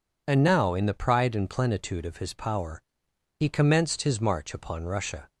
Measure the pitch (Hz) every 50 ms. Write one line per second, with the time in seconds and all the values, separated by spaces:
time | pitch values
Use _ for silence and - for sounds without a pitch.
0 | _ _ _ _ _ - 143 135 139 170 190 170 110 92 87 92 104 104 101 -
1 | - 131 123 120 127 123 113 104 98 92 - - 127 123 110 90 - - 98 85
2 | 80 85 80 - 95 90 - - - 113 107 101 85 80 - - _ _ _ _
3 | _ _ _ _ _ _ _ _ 151 147 - - 147 147 156 160 170 156 - -
4 | - 147 127 101 113 107 92 78 76 - - - - - 85 82 85 87 95 101
5 | - - - 76 - _ _ _